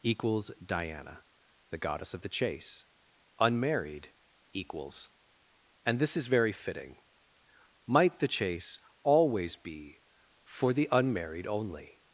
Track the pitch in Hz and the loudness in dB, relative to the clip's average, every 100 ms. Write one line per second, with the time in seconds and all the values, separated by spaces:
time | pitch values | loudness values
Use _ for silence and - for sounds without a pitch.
0 | 127 110 117 110 - - 92 87 85 78 | 2 2 2 0 -2 -8 -4 -4 -2 -8
1 | 69 - - _ _ _ _ 82 80 76 | -12 -16 -20 _ _ _ _ -4 -2 -2
2 | - 90 95 - 120 71 - - - _ | -4 -6 -6 -2 -2 -2 -8 -10 -14 _
3 | _ _ _ - 113 117 135 143 76 73 | _ _ _ 2 4 4 0 -2 -4 -10
4 | - _ _ _ _ 98 90 80 71 - | -14 _ _ _ _ -8 -8 -8 -8 -10
5 | - _ _ _ _ _ _ _ 120 120 | -12 _ _ _ _ _ _ _ -2 0
6 | 147 170 123 127 113 98 - 80 67 - | 2 0 2 4 4 -2 -8 -8 -12 -18
7 | _ _ _ _ _ - - _ - 139 | _ _ _ _ _ -20 -20 _ 2 4
8 | 180 - 139 - 98 85 - - - _ | 4 2 -2 0 -2 -2 -6 -8 -12 _
9 | 147 151 160 110 85 - 87 78 73 - | 4 6 6 2 -2 -4 -8 -12 -14 -20
10 | _ _ _ _ - - 127 127 151 127 | _ _ _ _ -18 0 2 2 4 4
11 | 131 101 82 82 90 107 107 76 - - | 4 0 -4 -6 -4 -4 -4 -8 -14 -20
12 | _ | _